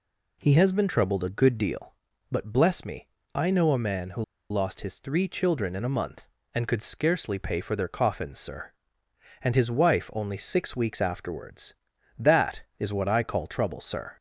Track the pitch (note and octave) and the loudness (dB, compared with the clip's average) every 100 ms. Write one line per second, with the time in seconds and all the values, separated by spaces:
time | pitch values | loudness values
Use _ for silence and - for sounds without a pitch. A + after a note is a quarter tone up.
0 | _ _ _ _ D3 C#3+ F#3+ F#3+ G3+ - | _ _ _ _ 4 6 6 4 0 2
1 | F#2+ G2 F#2 G2+ C3 A2+ G2+ B1 - _ | 2 0 -2 4 4 4 -2 -2 -10 _
2 | _ _ _ B2 G#2+ A#2 F3 - G2 D2 | _ _ _ -6 -2 2 4 2 -8 -12
3 | - _ _ - E3+ F#3+ D#3+ C3 A2 F#2+ | -14 _ _ -2 0 4 4 2 0 -4
4 | F#2 F#2+ A2+ _ _ G#2 F#2+ - G2 - | -4 -6 -8 _ _ -2 -2 -4 -10 -10
5 | - D#3 F#3 - F#3 D3 F#2+ F#2 A#2+ C3+ | -4 -2 -2 0 0 0 -2 -2 -2 -2
6 | D#2 - - _ _ A#2+ A2+ A2 - - | -4 -8 -20 _ _ -4 -2 -2 -4 -2
7 | D#3 F3 - G2 - F2 - G2+ F2+ - | 0 0 -2 -4 -2 -4 -2 -4 -4 0
8 | A#2+ - D2+ C#2 - C#2 - _ _ _ | 0 0 -8 -6 -10 -10 -14 _ _ _
9 | _ _ _ - B2+ B2 A#2 A#2+ E3+ A#2+ | _ _ _ -4 2 2 2 4 4 4
10 | - A2 G#2 G2 - - - - A#2 - | 0 -6 -4 -2 0 0 -2 -2 -2 0
11 | F#2 F2 - D#2+ - - - - _ _ | -2 -2 -6 -8 -10 -16 -18 -18 _ _
12 | _ - A#2 D#3+ F2 - - _ G2+ G2+ | _ 2 4 4 2 -4 -18 _ -4 -2
13 | G2 A2+ A2+ G2 D2+ - G#2 C2+ - D2 | 0 0 0 -4 -4 -2 -2 -4 -8 -8
14 | - - | -8 -14